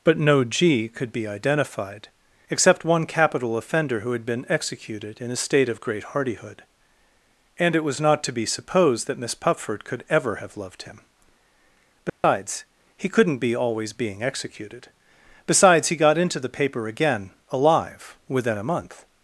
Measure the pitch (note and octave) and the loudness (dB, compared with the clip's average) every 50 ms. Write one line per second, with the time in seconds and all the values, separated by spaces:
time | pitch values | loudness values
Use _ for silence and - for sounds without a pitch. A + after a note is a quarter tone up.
0 | _ E3+ D#3+ D#3+ D3+ D3 D3 C#3 B2+ A#2 A#2 - E3+ F3 D3 A2+ A2 A2 _ - | _ 4 2 4 4 4 4 4 2 0 0 2 4 4 4 2 0 -4 _ -8
1 | C#3 A2+ - B2+ G#2+ G#2 G#2 G#2 - C3+ D3 D3+ C3 - - - G2+ F#2+ G2+ G#2+ | -10 -6 -6 -6 -6 -6 -8 -2 0 0 0 0 -2 -2 -4 -8 -8 -8 -10 -18
2 | - - _ _ _ _ _ _ _ _ E3 - - F#3+ F3+ - - D#3+ E3+ E3 | -20 -20 _ _ _ _ _ _ _ _ -2 4 6 6 6 4 2 2 2 2
3 | D#3+ - - D#3+ D#3+ D3+ - C#3 B2 A#2 A2+ A2+ - - - D#3+ D#3 C#3 A#2+ G#2+ | 0 -2 2 2 2 2 2 -2 -2 -2 -4 -4 -4 -2 -2 -2 0 0 -4 -4
4 | G2+ B2 A#2+ A#2 A2+ A#2+ A#2+ A#2+ - - E3+ D3+ - - C3+ - - - A2 G#2 | -2 -4 -4 -4 -4 -4 -6 -6 -2 -2 -2 -2 -2 -6 -10 -12 -12 -12 -10 -10
5 | A2 G#2 G#2+ - B2 A#2+ B2 A#2 - - - C#3 C3 A#2+ A2 G2+ - B2 G#2+ G#2 | -10 -12 -12 -12 -8 -8 -6 -6 -4 2 4 4 4 2 0 -6 -6 -6 -6 -6
6 | - - - C#3+ C3+ B2+ G2+ F#2 G#2 G#2 G2+ - - _ _ _ _ _ _ _ | -8 -6 -4 -4 -2 -4 -6 -8 -12 -18 -18 -20 -20 _ _ _ _ _ _ _
7 | _ _ _ _ _ _ _ _ _ _ _ - F3 F3 E3 E3 - C#3 B2+ C#3+ | _ _ _ _ _ _ _ _ _ _ _ -2 0 2 2 2 0 0 -4 2
8 | D3+ D3+ D3+ D3 - - B2+ A#2+ A2 - - - - - - F#3 F3+ D3 A#2+ G#2+ | 2 2 2 2 0 -6 -4 -4 -4 -4 -6 -8 -8 0 2 4 4 4 4 2
9 | - - B2+ - B2 A2+ - _ - E3+ D#3+ - - - G#2+ G2+ - - C3 - | -2 -6 -6 -6 -6 -8 -8 _ -2 -2 -2 -2 -4 -8 -8 -8 -8 -10 -10 -10
10 | - - E3 - - A#2 F#2+ - G2 F#2+ - G#2 F#2+ F#2 - - - A#2+ G#2+ - | -4 0 0 0 2 0 -4 -6 -10 -12 -12 -12 -12 -12 -14 -18 -18 -18 -18 -20
11 | _ _ _ _ _ _ _ _ _ _ _ _ _ _ _ _ _ _ _ _ | _ _ _ _ _ _ _ _ _ _ _ _ _ _ _ _ _ _ _ _
12 | _ - _ _ - D#3+ B2+ G2 G2 - - - - _ _ _ _ _ _ _ | _ -10 _ _ 2 2 2 2 -4 -8 -12 -12 -12 _ _ _ _ _ _ _
13 | - F#3 - A3+ A3+ F3 C#3+ A#2 B2+ A#2+ A#2 B2 B2+ A#2+ A2 A2 A2 G#2+ G#2+ - | -8 0 2 4 4 4 2 0 0 -2 0 0 0 -2 -2 -4 -6 -8 -6 -6
14 | A#2+ G#2+ F#2+ G2+ A2+ C3+ - - - A2 - - G#2+ G#2 A#2 B2 - _ _ _ | -6 -6 -4 -4 -6 -6 -4 -6 -10 -10 -12 -14 -16 -16 -16 -20 -20 _ _ _
15 | _ _ _ _ _ - - - _ - E3 - G3+ F#3 E3+ D#3+ - - F3 D3 | _ _ _ _ _ -20 -20 -12 _ 0 4 6 8 8 8 6 4 0 0 4
16 | D#3 D3+ D#3 E3 F3+ F3+ - D#3 B2+ A#2+ - - C#3+ C3+ - B2+ A2 A2 A2+ A#2 | 4 4 4 4 0 -2 -2 -6 -8 -8 -4 -2 -2 -2 -2 -6 -8 -8 -2 0
17 | D#3 D3+ B2+ G#2 F#2+ F#2+ _ _ _ _ - C3 C#3 D#3 E3 C3+ F#2 - - - | 0 0 0 -2 -6 -12 _ _ _ _ -2 2 4 4 4 4 0 -4 -14 -18
18 | - - - _ _ - C#3 C3 A#2 B2 A2 G#2 G2+ C#3 F3 C#3+ F2+ F2 - - | -20 -20 -20 _ _ -2 -2 0 0 0 -2 -2 -4 -4 -4 -4 -6 -10 -20 -20
19 | - _ _ _ | -20 _ _ _